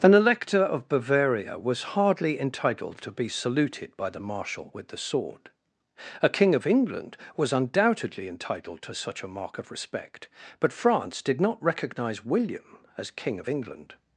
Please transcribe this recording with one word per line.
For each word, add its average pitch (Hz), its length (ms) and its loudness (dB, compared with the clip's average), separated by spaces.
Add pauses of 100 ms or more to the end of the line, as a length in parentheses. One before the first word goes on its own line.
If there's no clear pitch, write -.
An 196 120 12
Elector 214 480 4
of 160 260 -2
Bavaria 127 680 2
was 120 340 -2
hardly 185 460 2
entitled 135 640 -2
to 110 80 -10
be 113 180 -4
saluted - 680 -2
by 95 140 -4
the 82 100 -10
Marshal 101 540 -8
with - 140 -12
the - 100 -12
sword. - 540 -4 (720)
A 151 60 4
King 190 260 6
of 123 100 0
England 208 520 2 (200)
was 143 160 0
undoubtedly 131 720 2
entitled 87 540 -8
to - 140 -12
such - 260 -8
a - 60 -10
mark 95 320 -8
of - 100 -12
respect; - 580 -10 (320)
but - 140 2
France 147 480 2
did 131 180 0
not 208 220 2
recognise 120 640 -2
William 123 540 -2 (180)
as - 140 -8
King 107 280 -4
of 101 120 -6
England. 113 480 -6 (220)